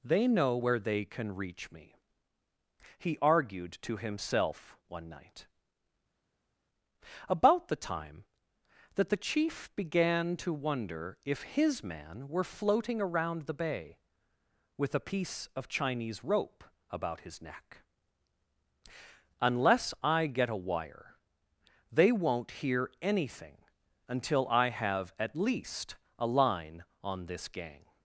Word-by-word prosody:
"They 200 - +4
know 135 - +4
where 125 0 +2
they 105 -1 -1
can 105 -4 -7
reach 95 -2 -8
me," - - -20 1.0
he 165 -4 -3
argued 105 - +3
to 115 - -4
himself 105 -2 -2
one 85 -1 -11
night, 70 -4 -18 1.8
about 330 - +6
the - - 0
time - - -8 0.7
that - - +1
the - - +3
chief 320 +1 -1
began 170 -1 +2
to 175 - -3
wonder 110 - -4
if 140 - -5
his 300 -3 +3
man 80 - -10
were 175 +6 0
floating 215 +4 0
around 165 -4 -1
the 160 - -4
bay 160 -1 -4 0.8
with 140 -1 -1
a - - -1
piece 195 -2 -4
of 130 -1 -7
Chinese 120 -6 -2
rope - - -1 0.3
about - - -5
his - - -14
neck. - - -16 1.6
"Unless 125 - +5
I 160 +1 +4
get 125 -3 +1
a 110 - -2
wire 90 -5 -6 0.7
they 175 +8 +8
won't 155 - 0
hear 130 -2 0
anything 185 - -2 0.4
until 130 +2 0
I 125 +1 +5
have 100 -5 -2
at 110 +6 -3
least 220 +10 -2 0.2
a 120 - 0
line 90 - +2 0.2
on 95 -2 -5
this 90 0 -7
gang." 80 -5 -12
130 Hz, 125 wpm, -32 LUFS, 100-170 Hz, 1.8 s, they